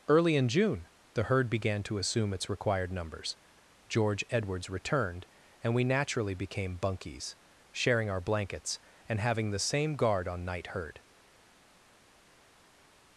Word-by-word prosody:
Early 160 +2 +7
in 130 -3 +4
June 175 - +3 0.3
the - - +1
herd 130 -2 +4
began 110 -3 0
to 105 +2 -3
assume 100 +2 +1
its 90 - -4
required 95 -2 0
numbers. 85 -4 -5 0.5
George 105 -3 +2
Edwards 95 -7 -2
returned, 95 - -1 0.3
and 115 +1 +1
we 125 - +5
naturally 130 -5 +2
became 95 -1 -5
bunkies, 95 +1 -5 0.4
sharing 115 -4 +3
our 95 -1 -2
blankets 105 0 -2 0.3
and 115 -2 0
having 110 -1 +1
the 100 - -2
same 145 +10 +2
guard 100 -8 +2
on 90 0 -6
night 90 -2 -5
herd. - - -8
105 Hz, 135 wpm, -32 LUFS, 95-120 Hz, 0.5 s, Early